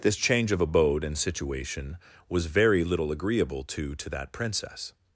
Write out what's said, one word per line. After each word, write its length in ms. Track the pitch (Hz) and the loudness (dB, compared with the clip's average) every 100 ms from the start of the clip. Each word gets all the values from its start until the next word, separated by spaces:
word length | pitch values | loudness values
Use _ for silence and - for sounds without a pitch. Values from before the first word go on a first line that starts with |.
This 140 | 107 | 2
change 360 | - - 123 113 | 2 2 2 2
of 100 | 92 | 2
abode 420 | 82 82 76 73 | 4 6 4 2
and 120 | 76 | -2
situation 800 | 76 - 82 71 67 62 - 69 87 - - _ | -2 -4 -4 -6 -6 -6 -8 -8 -12 -16 -20 _
was 200 | 87 82 | -2 2
very 360 | 87 110 95 | 4 6 4
little 280 | 82 85 78 | 2 0 0
agreeable 520 | 67 92 113 71 69 | -2 -2 0 0 -4
to 280 | 67 - 71 | -8 -6 -6
to 160 | 71 - | -8 -8
that 220 | 71 69 | -8 -8
princess. 640 | - 117 101 - - - _ _ | -6 -4 -4 -8 -12 -14 _ _